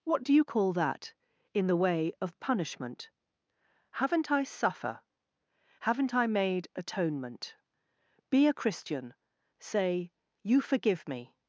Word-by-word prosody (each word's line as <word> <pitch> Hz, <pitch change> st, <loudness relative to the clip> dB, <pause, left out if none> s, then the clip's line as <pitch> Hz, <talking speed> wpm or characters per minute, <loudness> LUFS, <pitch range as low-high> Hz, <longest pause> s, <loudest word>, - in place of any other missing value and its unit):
What 325 Hz, -5 st, 0 dB
do 280 Hz, -, +3 dB
you 305 Hz, +1 st, +9 dB
call 205 Hz, -9 st, +1 dB
that, 180 Hz, -, -2 dB, 0.4 s
in 200 Hz, -3 st, +2 dB
the 180 Hz, -, +4 dB
way 170 Hz, -2 st, +2 dB
of 185 Hz, -3 st, -6 dB
punishment? 170 Hz, -, -4 dB, 0.8 s
Haven't 310 Hz, +2 st, 0 dB
I 285 Hz, -1 st, +4 dB
suffer? 270 Hz, -, -3 dB, 0.8 s
Haven't 245 Hz, +3 st, 0 dB
I 245 Hz, -1 st, +4 dB
made 190 Hz, -4 st, 0 dB
atonement? 165 Hz, -, -4 dB, 0.7 s
Be 275 Hz, +1 st, +7 dB
a 295 Hz, -, +5 dB
Christian 150 Hz, -, -4 dB, 0.4 s
say 180 Hz, -3 st, -1 dB, 0.3 s
you 240 Hz, +7 st, +5 dB
forgive 220 Hz, -, +1 dB
me." 125 Hz, -3 st, -9 dB
195 Hz, 125 wpm, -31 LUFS, 170-270 Hz, 0.8 s, you